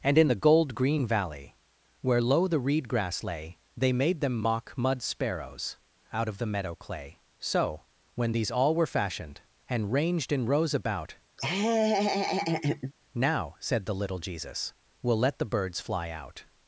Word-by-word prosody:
And 140 +2 +4
in 160 -1 +9
the - - +4
gold 155 -5 +6
green 135 +2 +2
valley, 90 -11 -2 0.5
Where 120 -2 +3
low 140 +10 +4
the 160 -4 +2
reed 140 +1 +1
grass 100 -8 -1
lay, 80 0 -7 0.2
They 130 +1 +3
made 150 +6 +2
them 125 -4 +1
mock 115 +1 -1
mud 130 0 +1
sparrows - - -3 0.4
Out 115 0 -1
of 100 -2 -5
the 120 - -2
meadow 100 -5 -3
clay. - - -11 0.2
So, 75 - 0 0.3
when 115 -2 0
these 115 -2 0
all 135 +5 +4
were 165 -1 +4
fashioned, 90 - -3 0.3
And 110 -4 -1
ranged 155 +1 +1
in 130 -5 +1
rows 145 +4 +2
about, 100 -9 -2 2.0
"Now," 140 +5 0
said 115 -7 -1
the 105 - -2
little 95 -1 -3
Jesus, 85 -2 -5 0.3
"We'll 120 -2 +2
let 130 +4 +2
the - - 0
birds 95 -5 -2
fly 85 -2 -4
out." 80 -5 -11
120 Hz, 160 wpm, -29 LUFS, 100-140 Hz, 2.0 s, in